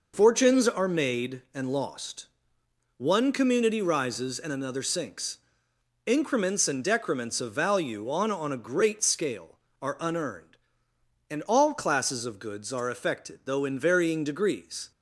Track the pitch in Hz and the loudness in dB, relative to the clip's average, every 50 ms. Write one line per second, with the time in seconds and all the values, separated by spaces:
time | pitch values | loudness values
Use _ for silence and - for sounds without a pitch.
0 | _ _ - - 202 226 226 - 254 254 262 262 226 233 - 185 190 190 175 160 | _ _ 2 6 6 6 8 8 6 6 6 6 4 2 2 2 0 0 2 2
1 | 143 127 123 120 123 127 131 127 _ _ _ 139 131 127 135 139 127 90 71 - | 2 2 0 0 -2 -4 -6 -12 _ _ _ -6 -4 -2 0 0 -2 -2 -6 -10
2 | - - - - - _ _ _ _ _ _ _ _ _ _ _ _ _ _ _ | -12 -12 -12 -14 -18 _ _ _ _ _ _ _ _ _ _ _ _ _ _ _
3 | 123 151 185 220 254 277 254 - 269 254 247 240 233 226 214 220 196 170 156 143 | 0 2 4 4 4 2 2 2 2 4 4 4 4 2 2 2 0 0 0 0
4 | 131 123 110 110 127 131 127 - - 160 139 135 135 131 123 131 123 - - 175 | 0 -2 -4 -4 -6 -6 -6 -8 -6 -6 -6 -4 -6 -6 -6 -4 -4 -2 -4 -4
5 | 147 98 - - - - - _ _ _ _ _ _ _ _ _ _ _ _ _ | -4 -6 -8 -10 -10 -10 -10 _ _ _ _ _ _ _ _ _ _ _ _ _
6 | _ 214 240 302 302 - 294 240 185 185 202 196 - - 143 131 123 175 220 233 | _ 0 0 0 2 0 0 0 0 0 0 0 0 0 -2 -2 0 0 0 0
7 | - - 151 127 120 117 - - 131 117 101 135 165 196 208 196 165 123 110 101 | 0 -2 -2 -2 -2 -4 -4 -6 -6 -4 -2 0 2 2 2 2 0 -2 -6 -6
8 | 107 123 143 175 208 220 208 170 156 143 139 123 104 110 127 170 220 214 214 - | -4 -2 -2 0 0 0 -2 -4 -4 -4 -6 -6 -8 -4 0 2 2 2 2 0
9 | - - - - 170 143 117 92 82 78 - _ _ _ _ _ 139 139 143 - | 0 0 0 0 -2 -4 -4 -6 -12 -18 -20 _ _ _ _ _ -6 -6 -6 -4
10 | 165 165 165 170 156 127 98 85 80 _ _ _ _ _ _ _ _ _ _ _ | -4 -4 -2 -2 -4 -6 -8 -12 -18 _ _ _ _ _ _ _ _ _ _ _
11 | _ _ _ _ _ _ 151 147 - - 220 269 294 302 285 - - 175 147 135 | _ _ _ _ _ _ -10 -8 -2 2 4 4 4 4 2 -2 0 2 2 2
12 | 120 - 139 120 113 123 107 95 - 107 101 104 107 - 131 123 120 123 120 - | 0 -2 -4 -4 -6 -8 -8 -8 -10 -10 -10 -10 -8 -8 -6 -4 -4 -4 -6 -2
13 | - 175 139 - - - - - _ 131 135 139 139 135 135 131 131 170 180 180 | -2 -2 -2 -2 -8 -18 -18 -12 _ -2 -2 0 0 -2 -2 0 2 4 4 4
14 | 170 165 160 156 151 147 147 156 208 196 135 92 - _ - - - - _ _ | 4 2 0 0 -2 -4 -2 0 0 0 0 -2 -8 _ -12 -12 -12 -14 _ _